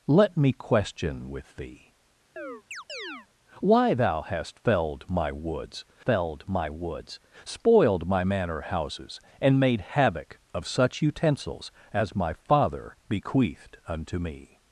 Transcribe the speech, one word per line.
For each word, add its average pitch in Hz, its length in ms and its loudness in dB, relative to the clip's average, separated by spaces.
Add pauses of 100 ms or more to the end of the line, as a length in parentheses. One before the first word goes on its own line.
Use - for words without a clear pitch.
Let 185 280 6
me 139 160 4
question 73 760 -2
with 67 280 -12
thee, 64 360 -16 (1700)
why 226 340 4
thou 95 280 0
hast - 400 -8
felled 80 480 0
my 82 240 -2
woods 71 520 -8 (180)
felled 87 460 -2
my 90 220 -2
woods, 78 500 -10 (260)
spoiled 117 640 4
my 92 160 2
manor 87 380 -2
houses, - 580 -6 (200)
and 135 200 4
made 123 200 2
havoc 95 600 -2 (120)
of 87 140 -6
such - 340 0
utensils - 720 -2 (220)
as 104 240 -2
my 82 160 0
father 78 640 0 (100)
bequeathed - 680 -2 (100)
unto 80 320 -6
me? 71 400 -8 (140)